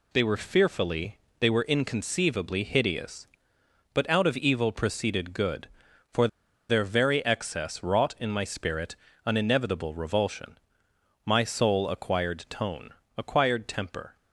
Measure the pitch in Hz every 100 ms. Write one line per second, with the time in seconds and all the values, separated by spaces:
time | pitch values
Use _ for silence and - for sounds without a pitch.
0 | _ 127 113 104 - 180 196 - 90 82
1 | 95 - _ _ 117 113 120 147 135 113
2 | - - 180 110 85 92 104 135 113 80
3 | - - - _ _ _ _ _ _ -
4 | 139 170 175 131 143 123 117 - 107 -
5 | 117 98 87 90 98 78 - - _ _
6 | _ - 120 _ _ _ - 113 95 113
7 | 135 143 117 113 - 85 80 - 87 101
8 | 143 - 113 104 98 - 87 80 82 -
9 | _ _ - 110 107 131 117 87 80 80
10 | 82 104 101 - - - _ _ _ _
11 | _ _ - 110 113 - 113 98 98 90
12 | - 92 87 85 - - 107 76 50 -
13 | _ - - 147 135 120 107 - 95 -
14 | - _ _